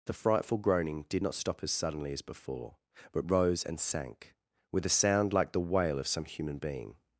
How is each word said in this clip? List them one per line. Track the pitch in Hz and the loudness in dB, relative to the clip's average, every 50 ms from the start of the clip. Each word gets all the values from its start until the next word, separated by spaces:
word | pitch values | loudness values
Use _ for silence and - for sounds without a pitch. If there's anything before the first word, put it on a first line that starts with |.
| _ | _
The | - | -6
frightful | 113 - - 113 110 - - - 117 107 | -8 0 2 4 4 4 2 0 -2 2
groaning | 101 104 92 87 82 78 76 78 76 _ | 4 4 4 4 2 0 -2 -6 -6 _
did | - 92 | -2 0
not | 98 85 76 | 0 0 -2
stop | - - 92 82 - - | -2 -4 -4 -4 -4 -4
as | 76 | -4
suddenly | - - - 82 78 76 73 71 | -4 -2 -2 -2 -2 -4 -4 -4
as | 71 67 | -6 -8
before, | - - 67 - - - 65 62 60 57 - _ _ _ _ - - - _ | -8 -12 -14 -12 -8 -8 -6 -6 -8 -12 -14 _ _ _ _ -20 -20 -4 _
but | 85 67 85 | -4 0 2
rose | 92 92 90 90 90 85 - | 4 4 4 4 2 0 -2
and | - 82 78 | -6 -6 -6
sank, | - - - 80 69 60 53 _ - - _ _ _ _ _ _ _ _ | -4 -4 -4 -4 -4 -6 -12 _ -20 -20 _ _ _ _ _ _ _ _
with | - 92 82 | -4 -2 0
a | 90 - | 2 2
sound | - - 101 101 101 104 101 | 4 4 4 6 4 4 4
like | 98 95 82 - - | 4 2 2 2 0
the | 92 | -2
wail | 87 85 92 95 87 80 71 | 0 2 2 2 2 2 0
of | 69 67 | -2 -2
some | - - 80 78 | -4 -4 -4 -6
human | - - - 78 76 71 | -8 -6 -6 -4 -4 -4
being. | 69 76 76 71 64 57 52 53 _ _ _ _ | -4 -6 -6 -6 -6 -8 -12 -16 _ _ _ _